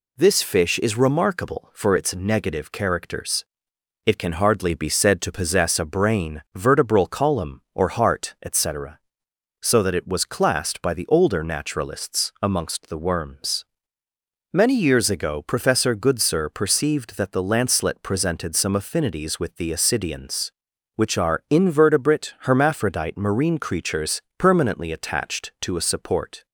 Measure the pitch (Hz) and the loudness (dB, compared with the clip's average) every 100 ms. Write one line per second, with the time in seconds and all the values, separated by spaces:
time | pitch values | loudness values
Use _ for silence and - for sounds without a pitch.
0 | _ - 180 - - 95 85 - 117 110 | _ 2 4 4 0 2 2 0 -2 2
1 | 131 151 202 175 - - _ - 107 87 | 2 2 0 -2 -8 -8 _ -2 2 2
2 | - 90 98 110 92 78 71 - 101 87 | 0 -4 0 0 0 -6 -8 -6 -2 -2
3 | - - - - - _ _ _ _ _ | -4 -10 -6 -6 -8 _ _ _ _ _
4 | - 104 90 82 101 104 90 80 76 - | -2 0 -2 0 2 2 -2 -2 -4 2
5 | 101 95 - 90 85 92 82 - 78 95 | 2 2 -2 -6 0 2 2 0 -4 0
6 | 104 110 80 76 _ 95 110 143 117 107 | 0 0 -2 -10 _ -2 2 2 4 4
7 | 87 - 147 131 76 67 _ - 92 - | 2 0 0 0 -4 -10 _ 0 0 4
8 | 110 80 - - - - 85 73 71 - | 2 2 -6 -12 -6 -2 -2 -4 -10 -14
9 | _ _ _ _ _ _ - 117 95 87 | _ _ _ _ _ _ 2 2 4 0
10 | - 90 - - 185 80 - - 90 82 | -2 -4 -4 0 0 0 -4 -4 -4 -4
11 | - 160 175 90 82 76 - 85 71 73 | 2 4 4 2 -2 -6 -6 -6 -6 -8
12 | - - - _ 104 92 78 - _ 80 | -8 -6 -6 _ -2 -2 -4 -10 _ -6
13 | 85 87 73 69 - - - _ _ _ | -2 -2 -4 -10 -6 -6 -8 _ _ _
14 | _ _ _ _ _ 160 233 262 156 127 | _ _ _ _ _ 2 2 4 4 4
15 | 104 90 80 76 - 123 135 127 131 107 | 2 -2 -2 -4 -4 0 2 2 0 2
16 | 127 123 - 82 76 - 98 - 151 151 | 0 2 0 0 -4 -4 -2 0 0 -2
17 | 117 - 98 92 92 113 123 - 90 - | -4 -6 -4 -2 0 0 2 0 0 -4
18 | - 95 92 85 87 - 101 98 - 170 | -4 -2 -2 -2 -4 -2 0 0 -2 -2
19 | 135 80 78 - 85 - 82 78 - 117 | -2 -4 -8 -6 -6 -4 -4 0 0 0
20 | 90 69 65 - - _ _ _ _ - | -2 -8 -10 -8 -8 _ _ _ _ -2
21 | 110 - 85 80 _ 151 190 147 156 151 | 0 2 0 0 _ 2 4 4 6 6
22 | 131 151 - - - 131 147 156 101 87 | 2 0 -2 -8 2 4 2 2 -2 -2
23 | 80 - 101 107 160 160 - 90 - 80 | -6 -2 -2 0 0 -2 -4 -6 -4 -4
24 | 78 - _ _ 185 180 120 - 82 80 | -4 -6 _ _ 4 4 2 -2 -6 -8
25 | - 73 - - - _ - 87 - - | -4 -6 -4 -10 -10 _ -6 -4 -2 -4
26 | - 90 - - _ | -2 -4 -4 -16 _